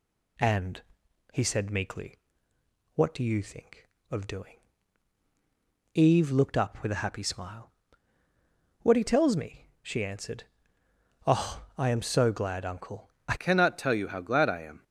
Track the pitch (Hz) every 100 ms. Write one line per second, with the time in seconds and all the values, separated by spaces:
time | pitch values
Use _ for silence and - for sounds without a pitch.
0 | _ _ _ - 117 104 92 90 _ _
1 | _ _ _ - 120 113 101 101 95 -
2 | 95 - _ _ _ _ _ _ _ -
3 | - - 117 110 98 - _ - _ _
4 | _ 113 98 98 - - _ _ _ _
5 | _ _ _ _ _ _ _ _ _ -
6 | 160 170 151 131 135 123 101 - 107 98
7 | 104 - 98 - 90 110 110 _ _ _
8 | _ _ _ _ _ _ _ _ - 233
9 | - 247 320 180 - - _ _ - 120
10 | 98 101 - - - _ _ _ _ _
11 | _ _ - 131 - - - - 131 117
12 | - - 120 104 98 92 92 90 - 101
13 | _ _ - - 170 185 180 - 139 110
14 | 95 95 87 131 147 87 80 76 _